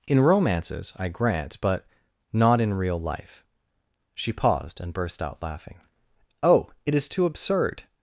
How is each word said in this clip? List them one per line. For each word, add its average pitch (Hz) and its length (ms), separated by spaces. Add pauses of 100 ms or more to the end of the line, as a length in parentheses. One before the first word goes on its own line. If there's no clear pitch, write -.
"In 139 120
romances, 131 760
I 92 120
grant, 85 520
but 95 240 (480)
not 113 260
in 110 140
real 92 260
life." - 440 (720)
She - 180
paused - 480
and 87 120
burst 87 280
out 78 200
laughing. 80 380 (640)
"Oh, 156 280 (140)
it 147 100
is 143 140
too 180 160
absurd." 160 580 (200)